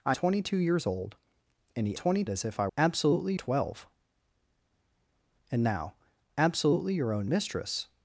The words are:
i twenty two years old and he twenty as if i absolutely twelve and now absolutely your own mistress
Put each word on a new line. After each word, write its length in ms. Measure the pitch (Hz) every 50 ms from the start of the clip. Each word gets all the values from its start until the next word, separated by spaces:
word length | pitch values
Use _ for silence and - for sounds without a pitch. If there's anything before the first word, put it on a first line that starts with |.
| _
i 120 | 139
twenty 300 | 131 - - 180 190 208
two 140 | 190 - 202
years 300 | 185 175 165 175 170 -
old 300 | 101 92 95 92 101 - _ _ _ _ _ _ _ _ _ _ _ _
and 100 | 120 110
he 100 | 104 98
twenty 300 | - - 175 185 202 202 113
as 160 | 98 95 -
if 160 | 113 - -
i 60 | 101 98 _
absolutely 580 | - 156 170 165 - - 151 147 170 185 190 196
twelve 520 | 180 - - 127 143 110 - 117 - - _ _ _ _ _ _ _ _ _ _ _ _ _ _ _ _ _ _ _ _ _ _ _ _ _ _ _ _ _ _ _ _ _
and 120 | - 117
now 320 | 117 113 104 82 78 - - _ _ _ _ _ _ _ _
absolutely 580 | - 151 165 165 - - 151 151 160 180 190 196
your 180 | 170 131 113
own 180 | 107 104 101 98
mistress 600 | 156 208 - - - 92 - - - - - _ _ _